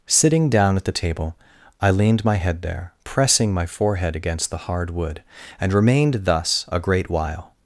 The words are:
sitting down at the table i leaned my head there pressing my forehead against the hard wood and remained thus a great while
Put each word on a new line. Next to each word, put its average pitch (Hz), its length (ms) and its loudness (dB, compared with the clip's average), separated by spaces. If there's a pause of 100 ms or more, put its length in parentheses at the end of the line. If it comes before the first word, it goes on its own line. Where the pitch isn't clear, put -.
sitting 160 420 2
down 101 260 4
at 95 100 -2
the 92 60 -2
table 82 440 -4 (460)
i 98 100 4
leaned 104 340 2
my 107 100 2
head 85 260 -2
there 85 320 -8 (100)
pressing 117 500 2
my 87 120 0
forehead 90 500 -2
against 82 340 -4
the - 160 -10
hard 87 240 -4
wood 82 320 -6 (380)
and 95 140 0
remained 120 520 2
thus 82 440 0
a 87 100 -2
great 92 300 0
while 78 440 -4 (120)